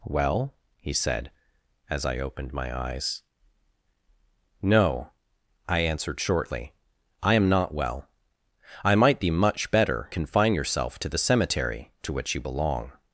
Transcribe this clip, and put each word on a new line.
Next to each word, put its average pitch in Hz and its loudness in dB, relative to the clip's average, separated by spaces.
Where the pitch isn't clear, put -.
"'Well?' 73 0
he - -6
said, 64 -2
as 73 -4
I 64 -2
opened 67 -6
my 64 -6
eyes. 64 -6
"'No!' 95 4
I 87 0
answered 80 -2
shortly, 71 -2
'I 98 4
am 101 4
not 95 2
well. 67 -4
I 101 4
might 123 4
be 87 0
much 95 0
better 65 0
confine 104 2
yourself 67 -2
to - -6
the 71 -4
cemetery 65 0
to 78 -4
which 65 -4
you 69 -4
belong.' 65 -2